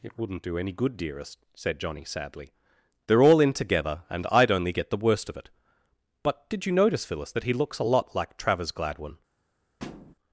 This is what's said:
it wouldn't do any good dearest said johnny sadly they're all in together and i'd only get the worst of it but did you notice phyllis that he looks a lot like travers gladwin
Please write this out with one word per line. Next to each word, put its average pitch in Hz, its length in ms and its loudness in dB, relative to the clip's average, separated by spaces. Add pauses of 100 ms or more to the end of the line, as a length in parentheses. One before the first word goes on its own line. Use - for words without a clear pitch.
it - 160 -14
wouldn't 95 260 -6
do 87 160 -4
any 95 140 -4
good 120 240 -2
dearest 73 420 -10 (160)
said 76 260 -6
johnny 76 240 -8
sadly 73 480 -12 (540)
they're 113 160 6
all 156 180 10
in 139 140 6
together 82 560 -2
and 87 220 -6
i'd 113 200 6
only 90 200 0
get 87 180 -4
the 104 80 -2
worst 107 320 0
of - 60 -16
it - 140 -16 (760)
but - 260 -4
did 208 160 -6
you 190 60 -2
notice 185 340 2
phyllis 73 260 -8
that 117 120 -4
he 120 100 -2
looks 135 260 -4
a - 40 -4
lot 120 320 0
like 87 220 -4
travers 90 340 -2
gladwin 76 460 -8 (1160)